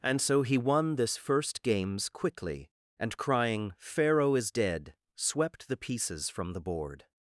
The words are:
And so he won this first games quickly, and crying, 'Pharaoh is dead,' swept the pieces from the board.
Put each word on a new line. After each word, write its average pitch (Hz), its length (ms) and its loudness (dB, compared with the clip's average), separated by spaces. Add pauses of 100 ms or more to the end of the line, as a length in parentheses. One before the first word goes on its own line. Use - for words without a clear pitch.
And 131 200 0
so 143 200 4
he 131 160 2
won 147 380 2
this 120 220 0
first - 440 -2
games 98 480 0
quickly, 76 600 -6 (280)
and 113 200 -6
crying, 113 600 0
'Pharaoh 151 580 2
is 120 160 0
dead,' 85 440 -2 (200)
swept - 520 -2
the 131 100 -4
pieces 95 520 -6
from 90 240 -6
the 87 80 -6
board. 78 440 -6 (200)